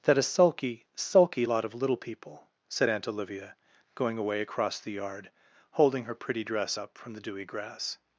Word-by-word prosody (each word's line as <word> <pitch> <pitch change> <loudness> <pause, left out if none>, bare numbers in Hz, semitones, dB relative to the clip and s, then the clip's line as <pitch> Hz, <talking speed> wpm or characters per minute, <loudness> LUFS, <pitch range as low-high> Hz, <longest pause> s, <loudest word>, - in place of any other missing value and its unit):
"That 145 - +6
a 135 - +5
sulky, 135 - +3
sulky 180 -10 +5
lot 115 -2 +1
of 110 +1 -7
little 130 0 +1
people," 115 - -13 0.2
said - - +3
Aunt 110 -2 -1
Olivia, 100 -2 -7 0.4
going 115 -3 -1
away 105 0 -1
across - - -2
the 105 - -9
yard, 100 -1 -8 0.4
holding 135 -5 +4
her 120 0 -7
pretty 115 -1 -4
dress 105 -2 -1
up 105 -1 -10
from 120 - -14
the 110 - -13
dewy 100 -1 -8
grass. - - -6
115 Hz, 185 wpm, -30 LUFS, 105-130 Hz, 0.4 s, That